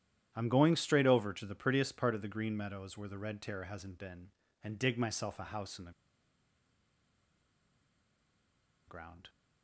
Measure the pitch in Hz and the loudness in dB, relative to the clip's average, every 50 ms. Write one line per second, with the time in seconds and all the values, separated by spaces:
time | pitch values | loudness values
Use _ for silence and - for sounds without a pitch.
0 | _ _ _ _ _ _ _ 113 117 117 117 131 147 165 165 - - - 151 143 | _ _ _ _ _ _ _ -2 0 4 6 8 8 8 6 2 2 4 4 6
1 | 131 131 127 117 101 104 92 - - 98 101 - - 135 131 135 135 - - - | 8 8 6 6 4 0 -6 -6 -8 -10 -10 -2 0 2 2 4 2 0 -2 0
2 | - 120 110 104 101 104 95 110 110 110 107 104 101 101 101 98 95 95 - 104 | 0 0 0 0 -6 -6 -4 -4 -2 -2 -2 -2 -4 -6 -6 -8 -10 -12 -10 -10
3 | 104 101 101 98 104 107 107 104 - - 104 95 92 90 104 98 92 98 90 - | -10 -8 -8 -6 -6 -6 -8 -6 -8 -8 -6 -6 -6 -8 -8 -10 -10 -12 -12 -10
4 | 98 92 90 87 87 92 _ _ _ _ _ _ - 107 107 104 123 131 117 117 | -12 -12 -12 -12 -16 -18 _ _ _ _ _ _ -8 -8 -4 2 2 2 2 2
5 | 123 110 101 - 113 101 - - 95 - 104 107 98 - - - 92 85 85 _ | 0 -2 -2 -4 -6 -6 -6 -8 -12 -8 -8 -8 -8 -8 -12 -14 -14 -16 -18 _
6 | _ _ _ _ _ _ _ _ _ _ _ _ _ _ _ _ _ _ _ _ | _ _ _ _ _ _ _ _ _ _ _ _ _ _ _ _ _ _ _ _
7 | _ _ _ _ _ _ _ _ _ _ _ _ _ _ _ _ _ _ _ _ | _ _ _ _ _ _ _ _ _ _ _ _ _ _ _ _ _ _ _ _
8 | _ _ _ _ _ _ _ _ _ _ _ _ _ _ _ _ _ - - 85 | _ _ _ _ _ _ _ _ _ _ _ _ _ _ _ _ _ -18 -16 -16
9 | 82 82 85 85 82 - _ _ _ _ _ _ | -16 -16 -18 -20 -20 -20 _ _ _ _ _ _